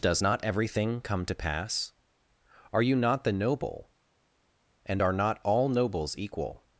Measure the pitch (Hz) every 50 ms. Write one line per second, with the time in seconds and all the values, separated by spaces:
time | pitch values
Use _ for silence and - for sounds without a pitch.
0 | - 90 87 - 101 98 104 - - 110 95 104 113 110 - 110 107 110 120 120
1 | - - 104 92 90 - 92 - - 78 76 78 92 110 - - - - _ _
2 | _ _ _ _ _ _ _ _ _ _ - - - - - 110 120 127 135 127
3 | 120 120 131 135 - 117 101 95 104 120 147 - - - - - - _ _ _
4 | _ _ _ _ _ _ _ _ _ _ _ _ _ _ _ _ _ - 98 98
5 | 95 92 95 95 101 110 107 - _ 101 104 120 131 135 127 120 123 117 95 82
6 | 76 73 - - 101 104 - 82 76 - - - _ _ _